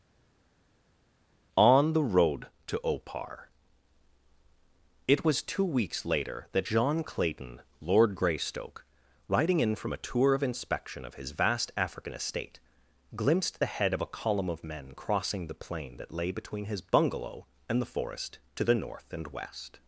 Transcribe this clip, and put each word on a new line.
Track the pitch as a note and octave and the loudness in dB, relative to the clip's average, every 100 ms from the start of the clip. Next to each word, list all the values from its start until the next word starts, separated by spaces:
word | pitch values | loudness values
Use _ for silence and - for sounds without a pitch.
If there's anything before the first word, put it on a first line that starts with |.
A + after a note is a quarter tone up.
| _ _ _ _ _ _ _ _ _ _ _ _ _ _ _ - | _ _ _ _ _ _ _ _ _ _ _ _ _ _ _ 6
On | A2 C3 D3+ | 8 8 6
the | D#3+ | 2
Road | C3+ F2+ E2 C#2 - _ - | 4 6 6 2 -10 _ -8
To | - | -4
Opar | E2 C#2+ - - - - - _ _ _ _ _ _ _ _ _ _ _ _ _ _ _ | -2 -4 -6 -8 -8 -12 -18 _ _ _ _ _ _ _ _ _ _ _ _ _ _ _
It | - C#3 | 2 4
was | D#3+ C#3 | 4 0
two | - - | -2 -2
weeks | F#3+ C3+ G2+ - | 0 0 -2 -4
later | E2 D#2 C2+ A#1+ - | 0 0 0 -8 -2
that | F#2+ | -2
John | F2+ A2+ B2+ D#3+ | 2 2 2 0
Clayton, | - - F2 D2 C2 A#1+ - _ | -2 -2 -2 -2 -12 -14 -18 _
Lord | D#2 G2+ A2+ F#2 | 4 6 6 4
Greystoke, | F2+ D#2 - B1 A1 - _ _ _ _ - | 0 0 -6 -8 -12 -16 _ _ _ _ -2
riding | G2 E3+ F3 | 0 2 2
in | A2 G#2+ | 2 0
from | - | -4
a | C#2 | -6
tour | - B2 C3+ | -4 2 2
of | C3+ | 2
inspection | C3+ A#2+ - D#2 - - | 0 -4 -4 -4 -4 -12
of | B1 | -12
his | - C2+ | -10 -10
vast | D2+ F#2 A#2+ - - | 0 0 0 -4 -2
African | F2+ - - | -4 -4 -12
estate, | C2+ - E2 - - _ _ _ _ _ | -8 -6 -6 -8 -16 _ _ _ _ _
glimpsed | A2 A2+ F3+ - - | -2 2 2 0 -4
the | B2+ | -4
head | - G2 | 0 0
of | F2+ | 0
a | D#2+ | -4
column | - A2+ G2+ F#2 | -4 0 0 0
of | E2 | -4
men | D#2+ D2+ C2+ D2+ | -6 -10 -12 -12
crossing | - G2+ - G2 E2+ | -2 -2 -2 -6 -6
the | |
plain | - - E2+ C2+ A#1+ | -10 -8 -8 -8 -12
that | A1+ | -8
lay | E2+ F2 | -4 -4
between | F#2+ - G#2 | -4 -8 -8
his | G#2 G2+ | -6 -8
bungalow | - C#3 D#3 D2+ A#1+ G#1 - _ - | 2 4 4 -2 -8 -12 -16 _ -2
and | A#2+ | -2
the | A#2 | 0
forest | - A#1+ A1 - - _ - | -4 -6 -8 -12 -14 _ -2
to | |
the | G#2+ | 2
north | A#2 B1+ - _ | 2 0 -10 _
and | E2 D2 | -8 -8
west. | A#1 G1+ - - - | -8 -10 -14 -16 -18